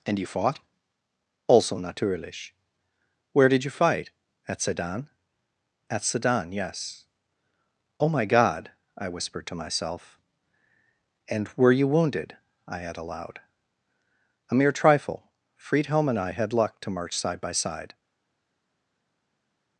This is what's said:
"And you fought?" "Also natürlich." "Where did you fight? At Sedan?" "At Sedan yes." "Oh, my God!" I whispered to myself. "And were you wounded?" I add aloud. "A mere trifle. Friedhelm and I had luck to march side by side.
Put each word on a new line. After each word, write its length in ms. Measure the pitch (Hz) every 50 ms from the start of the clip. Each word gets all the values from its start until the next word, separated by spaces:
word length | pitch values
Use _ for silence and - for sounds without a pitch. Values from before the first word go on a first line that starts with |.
| _
"And 120 | - 104
you 80 | 98 92
fought?" 360 | - - 92 95 127 151 - _ _ _ _ _ _ _ _ _ _ _ _ _ _ _ _ _
"Also 300 | - 127 113 - - 101
natürlich." 760 | 90 90 87 87 - 117 101 92 85 80 87 - - - - _ _ _ _ _ _ _ _ _ _ _ _ _ _ _ _
"Where 180 | _ 143 135 131
did 140 | 135 131 131
you 60 | 143
fight? 420 | - - 170 165 123 80 73 - _ _ _ _ _ _ _
At 140 | - 95 -
Sedan?" 480 | - - 90 80 87 85 92 110 147 _ _ _ _ _ _ _ _ _ _ _ _ _ _ _ _ _
"At 140 | 120 107 -
Sedan 480 | - - 120 113 127 123 117 82 87
yes." 540 | 95 101 95 82 - - - - - - - _ _ _ _ _ _ _ _ _ _ _ _ _ _ _ _ _ _ _
"Oh, 100 | 147 160
my 160 | 160 135 113
God!" 460 | 107 120 117 120 98 78 82 - - _ _ _ _ _
I 120 | - 101 92
whispered 360 | 87 87 - - - 85 78
to 80 | - 92
myself. 640 | 82 80 80 - - 98 82 87 85 - - _ _ _ _ _ _ _ _ _ _ _ _ _ _ _ _ _ _ _ _ _ _ _
"And 220 | - 113 107 104 - -
were 160 | - 127 123
you 160 | 127 135 139
wounded?" 500 | 135 143 165 165 151 117 90 76 - - _ _ _ _ _ _
I 140 | - - 90
add 160 | 87 85 82
aloud. 440 | 85 82 82 82 82 85 - - - _ _ _ _ _ _ _ _ _ _ _ _ _ _ _ _ _ _ _ _ _ _
"A 60 | 120
mere 180 | 131 139 143
trifle. 600 | 139 - - 156 147 143 - - - - _ _ _ _ _ _ _
Friedhelm 520 | _ - - 135 143 151 143 151 156 151 143
and 100 | 120 104
I 120 | 92 90
had 220 | 90 120 110 104 117
luck 260 | 117 107 101 _ _
to 80 | - 110
march 280 | 95 90 87 85 -
side 240 | - - 92 87 90
by 100 | - 87
side. 440 | 85 - - 85 80 80 78 - - _ _ _ _ _ _ _ _ _ _ _ _ _ _ _ _ _ _ _ _ _ _ _ _ _ _ _ _ _ _ _ _ _ _ _ _